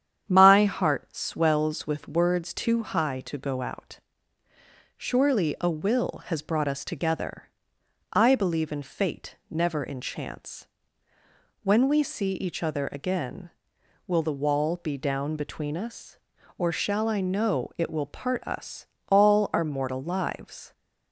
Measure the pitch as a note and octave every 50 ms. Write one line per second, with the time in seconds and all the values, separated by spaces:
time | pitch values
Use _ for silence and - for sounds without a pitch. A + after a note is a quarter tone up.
0 | _ _ _ _ _ - F3+ F#3 F#3+ G3 G3 G3+ G#3 G3+ - - G3 D#3+ C#3+ -
1 | - _ - - - - - D#3+ D#3+ D#3+ D#3 D3+ D3+ D#3 D3+ - - - D3 D3
2 | - - D3 E3+ E3+ F3 F3+ F3+ E3 - - - - A3+ A#3 A#3 G#3+ - - F3
3 | D#3 D3 C3 C3 C3 - - C3 - C#3+ C3 B2+ B2+ B2 - - _ _ - -
4 | _ _ _ _ _ _ _ _ _ _ _ _ _ - - - _ _ _ _
5 | - - - B3 C#4 C#4+ C4+ A3 E3+ D3+ - - - F3 D#3+ D#3 E3+ G3+ A#3+ B3+
6 | F#3 - - - - - E3 D3+ - - D#3+ D#3 D3 C#3+ C#3+ - - - C#3 C#3
7 | - D#3+ E3 D#3 - - - - - _ _ _ _ _ _ _ _ _ _ _
8 | _ _ - - A3+ B3+ C4+ A#3 - F3+ E3 D#3+ D#3+ D#3 D#3 C#3+ C#3+ - - -
9 | G3+ E3+ - - - - - _ _ _ - D#3+ E3+ F3 - D3+ - - C#3 B2+
10 | - - - - C3+ - A1 - - - - - - _ _ _ _ _ _ _
11 | _ _ _ _ _ _ _ _ _ _ _ _ _ F#3+ G#3 A#3 C4 C4+ D4 D4+
12 | C#4+ - - - G3 F#3+ F#3+ - F#3 F3+ - - F3+ D#3+ D3 C#3+ C#3+ - - C#3+
13 | - F#3 F#3+ F3+ C#3 B2 - - - E3+ _ _ _ _ _ _ _ _ _ _
14 | _ - F3+ E3 D3+ D#3 C#3+ C3+ C#3 D3 C#3+ D3 D3+ D#3 F3 F3 _ D#3 C#3+ C3
15 | C3+ C#3 C3+ C3+ C#3 D3 D#3 D3+ D3 - - - D3+ D3 D3 E3+ G#3+ A#3+ - -
16 | - - - _ _ _ _ _ _ - _ - F3+ E3+ E3 - - - G3+ G#3
17 | A3 A3+ G#3+ G3+ F#3 F#3 F#3 G3+ A3 A3 E3+ C3 - - - - E3+ - - D#3
18 | C#3+ - - - - B3+ B3+ - - - - - - - - - - _ _ _
19 | _ _ G3 G3+ G#3 G#3 G#3 G#3 G#3+ - - D#3 E3 D#3 C#3 C3+ C3 B2+ C3 C3
20 | C3+ E3 F3+ F#3+ E3+ - - - - - - - - - _ _ _ _ _ _
21 | _ _